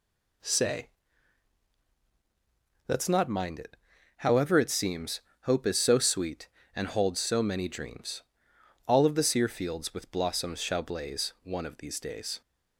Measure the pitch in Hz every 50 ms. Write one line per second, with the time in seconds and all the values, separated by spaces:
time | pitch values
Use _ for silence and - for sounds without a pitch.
0 | _ _ _ _ _ _ _ _ - - - - - - 139 113 - _ _ _
1 | _ _ _ _ _ _ _ _ _ _ _ _ _ _ _ _ _ _ _ _
2 | _ _ _ _ _ _ _ _ _ _ _ _ _ _ _ _ _ - 131 135
3 | - - 180 180 180 139 104 95 90 87 80 73 - - - _ _ _ _ _
4 | _ _ _ _ - 131 120 127 139 151 180 156 120 - - - 104 95 87 82
5 | 82 80 - - _ _ _ _ - - 127 135 - 104 92 - - - 120 123
6 | 123 - - 98 87 80 73 _ - _ _ _ _ _ _ 101 98 - - 107
7 | 98 95 87 - - - 117 117 113 104 95 95 92 87 - - 73 58 - -
8 | - - - - _ _ _ _ _ _ _ _ - _ _ _ _ - 120 135
9 | 147 151 151 156 151 - - 120 120 113 - - 92 85 82 82 80 - - 92
10 | - _ - 92 90 87 - - - 87 82 - - - 90 87 82 - 87 80
11 | 73 69 71 - - - - _ _ 87 92 90 82 76 71 - 73 73 - -
12 | - 71 55 53 - - - - _ _ _ _ _ _ _